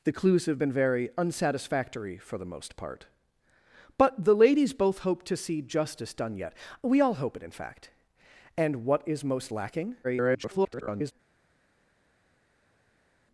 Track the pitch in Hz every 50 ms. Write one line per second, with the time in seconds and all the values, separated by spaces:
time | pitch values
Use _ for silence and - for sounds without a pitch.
0 | _ 156 143 - - 190 185 170 175 165 151 127 151 143 123 139 135 131 127 123
1 | 123 117 - - 175 175 156 - 185 147 139 135 - - 151 135 123 - - 123
2 | 104 98 87 92 - - 117 95 92 90 87 71 - - - - - 73 65 -
3 | - _ _ _ _ _ _ _ _ _ _ _ _ _ - - - - _ -
4 | 269 262 262 233 165 202 208 208 220 262 285 294 285 220 - - 196 196 190 -
5 | - 190 180 180 - - 190 - - - 165 151 139 117 - 156 151 - - -
6 | 117 - - - 123 113 107 95 90 80 - - - - - - - 240 262 277
7 | 285 254 208 131 143 113 - - - 85 - - 78 60 - - - - _ _
8 | _ _ _ _ _ - - - - - _ - 160 151 143 123 113 127 143 151
9 | - 160 151 139 147 135 131 131 - - 113 107 98 110 - 160 170 226 247 -
10 | - 127 127 123 123 127 131 127 - - - 185 190 - - 117 - - 104 101
11 | 151 139 _ _ _ _ _ _ _ _ _ _ _ _ _ _ _ _ _ _
12 | _ _ _ _ _ _ _ _ _ _ _ _ _ _ _ _ _ _ _ _
13 | _ _ _ _ _ _